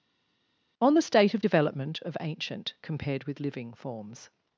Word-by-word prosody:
On 270 +6 +6
the 330 0 +6
State 210 -6 +5
of 220 - -3
Development 160 -6 +1
of 175 - -9
Ancient 160 -2 -6
compared 140 -3 -5
with 145 +1 -9
Living 130 -5 -7
Forms. 115 -3 -13
150 Hz, 145 wpm, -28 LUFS, 135-190 Hz, -, On